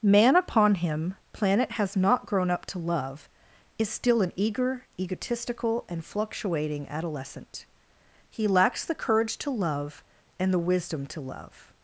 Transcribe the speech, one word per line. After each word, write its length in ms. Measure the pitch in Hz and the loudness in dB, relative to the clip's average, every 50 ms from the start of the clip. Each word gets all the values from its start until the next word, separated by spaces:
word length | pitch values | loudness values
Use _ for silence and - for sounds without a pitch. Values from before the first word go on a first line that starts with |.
| - | 6
Man 320 | 202 202 208 220 254 294 | 6 6 8 8 8 6
upon 400 | 359 349 - - 226 208 208 208 | 4 2 2 2 4 4 4 4
him 380 | 170 165 165 151 156 160 175 190 _ _ _ | 2 0 -2 0 -2 -2 -4 -6 _ _ _
planet 420 | - - 214 190 196 220 254 254 - | -6 -2 0 2 2 2 0 -2 -2
has 220 | - 208 190 - | -4 -4 0 0
not 300 | 190 185 190 247 247 - | 2 4 4 2 2 0
grown 240 | - 214 190 180 180 | -2 0 0 2 0
up 160 | 175 - - | -2 -4 -4
to 120 | - - 180 | -8 -8 -6
love, 500 | 165 170 170 147 131 135 135 147 - - _ _ _ _ _ _ _ _ _ | -2 -2 -2 -2 -2 -6 -10 -12 -18 -20 _ _ _ _ _ _ _ _ _
is 100 | - 226 | -4 -4
still 360 | 208 - - - 247 233 233 190 | -4 -4 -2 2 2 4 4 2
an 100 | 170 - | 0 0
eager, 500 | - 202 226 208 - 254 254 262 247 - _ _ - | -2 -2 -2 0 0 -2 -2 -2 -6 -10 _ _ -8
egotistical 840 | 185 170 175 - - - 240 233 - - 240 - - 226 226 240 - | -6 -6 -6 -8 -4 -6 -6 -6 -4 -8 -6 -4 -2 -2 -2 -2 -4
and 160 | - 175 165 165 | -6 -8 -8 -8
fluctuating 840 | - - 202 214 208 - - - 190 170 147 151 151 151 147 143 - | -6 -4 -6 -4 -4 -6 -6 -4 -2 -2 -2 -2 -4 -4 -6 -8 -8
adolescent. 800 | 147 160 165 165 151 139 131 - - 131 - _ - - - _ _ _ _ _ _ _ _ _ _ _ _ | -8 -6 -6 -6 -6 -8 -8 -10 -12 -16 -16 _ -18 -18 -18 _ _ _ _ _ _ _ _ _ _ _ _
He 200 | _ - - 214 | _ -6 -2 0
lacks 360 | 208 190 180 185 226 - - - | 4 4 4 4 4 2 -4 -6
the 120 | - 330 | -6 -6
courage 420 | - - - 226 220 226 220 - - | -4 0 2 2 2 2 0 -4 -6
to 120 | - 285 | -6 -4
love 520 | 262 220 190 160 147 143 143 147 - - _ _ _ _ _ _ _ | -2 -2 0 0 0 -2 -4 -6 -10 -16 _ _ _ _ _ _ _
and 160 | - 185 190 185 | -2 0 0 0
the 60 | 175 | 0
wisdom 460 | 170 175 180 180 175 - - 139 139 | 2 2 0 0 0 -4 -6 -6 -6
to 120 | 139 - 156 | -8 -8 -10
love. 540 | 135 131 - - - - - - - - _ _ | -8 -8 -10 -12 -14 -16 -20 -20 -20 -20 _ _